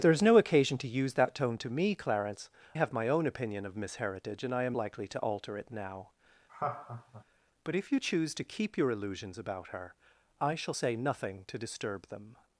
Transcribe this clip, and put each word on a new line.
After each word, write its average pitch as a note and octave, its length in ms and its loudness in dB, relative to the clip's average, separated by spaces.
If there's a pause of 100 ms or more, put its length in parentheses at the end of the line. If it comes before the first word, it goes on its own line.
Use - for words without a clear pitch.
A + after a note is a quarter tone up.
"There's E3 220 6
no A3+ 160 10
occasion C#3 400 6
to C#3 80 -8
use C3 260 0
that B2+ 220 4
tone A#2 240 0
to C3 100 -6
me, E3+ 240 0
Clarence. G#2 560 -2 (220)
have D#3 200 0
my A2+ 140 0
own D3+ 220 2
opinion G#2+ 360 -4
of F#2+ 120 -8
Miss G#2 200 -6
Heritage, G#2 460 -4
and B2+ 100 -4
I B2 120 0
am B2 120 -2
likely G#2 320 -4
to - 100 -6
alter G#2 400 -2
it G#2 140 -12
now. F#2+ 380 -10 (1500)
But D#3+ 100 -2
if G3 160 -2
you C#4 80 4
choose D#3+ 360 0
to - 100 -6
keep - 320 -4
your C#3 140 4
illusions G2+ 480 -4
about F#2+ 300 -6
her, F2+ 260 -10 (440)
I D3 160 0
shall D#3+ 200 -6
say B2 240 0
nothing A2+ 500 -2
to - 140 -10
disturb G#2 480 -6
them." G#2+ 280 -14 (240)